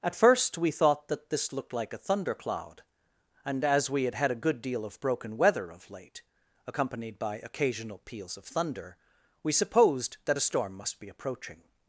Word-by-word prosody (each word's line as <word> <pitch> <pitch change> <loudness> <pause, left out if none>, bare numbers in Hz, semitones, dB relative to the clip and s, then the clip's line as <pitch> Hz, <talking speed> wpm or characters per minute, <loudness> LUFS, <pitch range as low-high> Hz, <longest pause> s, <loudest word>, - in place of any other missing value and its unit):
At 175 0 -2
first 250 -2 +7
we 165 -1 +1
thought 150 -1 +3
that 150 0 -5
this 150 -2 -1
looked 135 -1 -8
like 115 -3 -4
a - - -7
thundercloud, 195 -1 -4 0.6
and 135 0 -3
as 140 -1 +4
we 135 -1 0
had 125 - -3
had 140 -1 +1
a 120 -2 -6
good 160 -5 0
deal 125 -2 -4
of 105 -2 -11
broken 120 -5 -3
weather 205 - +4
of - - -19
late, 470 - -15 0.4
accompanied 115 -7 -5
by 105 -1 -4
occasional 115 -4 -4
peals - - -10
of - - -18
thunder, - - -5 0.5
we 155 - 0
supposed 150 - +4
that 145 -1 +1
a 140 - +4
storm 95 - 0
must 100 +1 -5
be - - -14
approaching. - - -9
140 Hz, 185 wpm, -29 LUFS, 115-155 Hz, 0.6 s, first